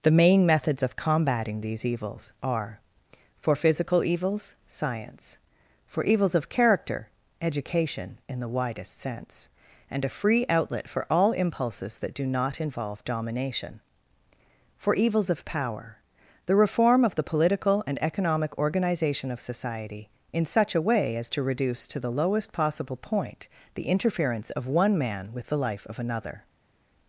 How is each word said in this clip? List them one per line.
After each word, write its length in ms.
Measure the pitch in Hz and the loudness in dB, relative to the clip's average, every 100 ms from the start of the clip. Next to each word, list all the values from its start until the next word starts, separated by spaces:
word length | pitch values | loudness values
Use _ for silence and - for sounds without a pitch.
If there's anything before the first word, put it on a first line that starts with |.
The 80 | 156 | 6
main 360 | 165 170 196 175 | 8 8 8 6
methods 340 | 156 - 135 | 4 2 0
of 140 | 127 | -2
combating 680 | - 156 156 147 120 110 107 | -2 0 2 2 0 -2 -4
these 240 | 110 110 | -4 -2
evils 480 | 120 117 104 - - _ | -2 -2 -6 -8 -14 _
are: 380 | 131 117 101 107 _ _ _ - _ _ | -4 -2 -4 -12 _ _ _ -20 _ _
for 180 | - | 0
physical 480 | 143 160 156 165 180 | 2 4 2 2 2
evils, 520 | 139 170 185 208 - - | 2 0 0 -4 -8 -18
science; 720 | - - 143 113 110 143 - - _ _ _ _ _ | -10 -6 -4 -6 -10 -12 -12 -12 _ _ _ _ _
for 160 | - | -2
evils 300 | - 220 196 | 2 4 4
of 160 | 170 - | 2 0
character, 600 | - 240 190 - 113 110 _ _ _ | 2 4 4 0 -8 -8 _ _ _
education 800 | 165 143 - 170 160 - 95 101 - | -2 -2 -2 0 0 -4 -10 -12 -8
(in 120 | 123 | -6
the 100 | 120 | -4
widest 500 | 123 123 - - - | -2 -2 -4 -8 -6
sense) 480 | 135 117 - - - _ _ - _ | -6 -6 -10 -12 -12 _ _ -20 _
and 120 | 139 | -4
a 140 | 135 - | -4 0
free 260 | 208 233 233 | 2 2 4
outlet 400 | 165 - 120 - | 0 0 -6 -4
for 160 | 131 - | -6 0
all 260 | 165 202 | 2 4
impulses 640 | - 180 - 123 - 101 - | 2 -2 0 -4 -2 -6 -4
that 180 | - | -6
do 100 | - | -4
not 340 | 135 131 135 135 | -2 0 0 -2
involve 460 | 156 123 107 104 | -4 -4 -6 -6
domination; 720 | - 117 113 120 135 - - 107 _ _ _ _ _ _ _ _ _ | -4 -4 -2 -4 -4 -4 -8 -12 _ _ _ _ _ _ _ _ _
for 200 | _ - | _ -2
evils 340 | 180 233 214 185 | 2 2 2 0
of 160 | 165 | -2
power, 520 | - 156 127 110 113 - _ _ _ _ - | -4 -4 -4 -6 -12 -20 _ _ _ _ 0
the 80 | |
reform 500 | 196 208 - 233 254 | 4 4 6 6 6
of 80 | 233 | 4
the 160 | - - | 0 -2
political 540 | 151 170 196 202 202 | 2 2 4 2 0
and 160 | - 180 | 0 -2
economic 560 | 160 - 180 160 156 - | -2 0 0 0 -2 -2
organization 720 | 151 180 180 175 151 139 131 | -2 0 0 0 0 -2 -4
of 100 | 123 | -6
society 680 | - 117 123 113 107 104 107 _ _ | -4 -4 -4 -6 -8 -12 -14 _ _
in 140 | 165 160 | -2 2
such 260 | 226 208 | 2 2
a 80 | 165 | 2
way 340 | 170 233 123 | 2 2 2
as 140 | 113 123 | -2 -2
to 140 | - | -2
reduce 420 | 131 131 131 120 | -2 0 0 -2
to 140 | - 143 | -4 -4
the 120 | 123 | -2
lowest 400 | 123 175 214 202 | 0 0 0 -2
possible 460 | - 151 - 143 131 | 0 -2 -2 -6 -8
point 500 | - 208 117 - - - - | -2 -2 -2 -10 -18 -18 -12
the 120 | - 165 | -8 -2
interference 600 | 190 233 - 139 117 110 | 0 0 0 -2 -2 -4
of 160 | - | -6
one 320 | 123 156 202 196 | 0 2 4 2
man 320 | 123 101 98 | 0 -4 -6
with 180 | 120 - | -10 -4
the 100 | 151 | -2
life 260 | 127 101 | -2 -4
of 140 | - 113 | -8 -6
another. 440 | 120 113 80 - _ _ _ _ _ _ | -4 -4 -6 -12 _ _ _ _ _ _